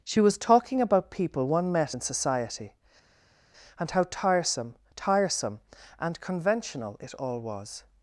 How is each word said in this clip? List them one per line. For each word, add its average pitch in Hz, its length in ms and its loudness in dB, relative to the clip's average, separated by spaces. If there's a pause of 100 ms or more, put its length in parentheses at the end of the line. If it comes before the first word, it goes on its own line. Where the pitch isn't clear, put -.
She - 180 2
was 208 160 6
talking 240 440 4
about 196 300 2
people 151 360 -2
one 175 240 0
met 160 240 0
in 120 100 -8
Society, 120 760 -4 (1040)
and 165 100 -4
how 185 200 2
tiresome 165 680 0 (200)
tiresome 185 680 0 (380)
and 165 200 -4
conventional 175 840 -4
it 127 140 -14
all 127 240 -6
was. 107 460 -10 (180)